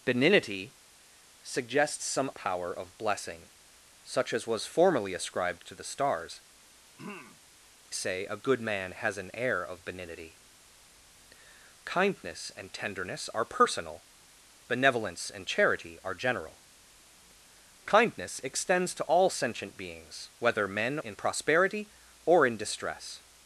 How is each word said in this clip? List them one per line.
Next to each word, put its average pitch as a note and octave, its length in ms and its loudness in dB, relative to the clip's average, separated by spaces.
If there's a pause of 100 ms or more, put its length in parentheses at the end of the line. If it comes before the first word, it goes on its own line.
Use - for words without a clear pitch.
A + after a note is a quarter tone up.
Benignity B2 680 4 (680)
suggests C#3 640 0
some C3+ 280 0
power F2+ 400 -4
of F2+ 240 -12
blessing, G2 500 -4 (560)
such - 300 0
as A#2 140 -2
was A2+ 180 -2
formerly C#3 480 4
ascribed F2+ 540 -2
to G2 80 -16
the F2+ 100 -16
stars; F#2 560 -4 (1500)
say F#2+ 340 -4
a G#2+ 100 -6
good B2 240 2
man G2+ 300 -2
has G2+ 280 -2
an F#2+ 140 -10
air A2 300 -2
of F2+ 220 -10
benignity. E2 560 -12 (1400)
Kindness F3 720 -2
and G2 160 -14
tenderness G2 640 -6
are A2+ 100 0
personal; E2+ 600 0 (640)
benevolence A#2+ 640 2
and F#2+ 160 -12
charity F#2 560 0
are F#2+ 140 -4
general. F#2 420 -4 (1300)
Kindness G3+ 540 4
extends F3+ 560 0
to - 80 -4
all F3 260 6
sentient G#2+ 460 -4
beings, E2+ 540 -12 (100)
whether A2+ 260 4
men A2 360 0
in G#2 120 -10
prosperity F#3 760 2 (340)
or D#3+ 220 8
in A#2 100 0
distress. - 680 -8 (240)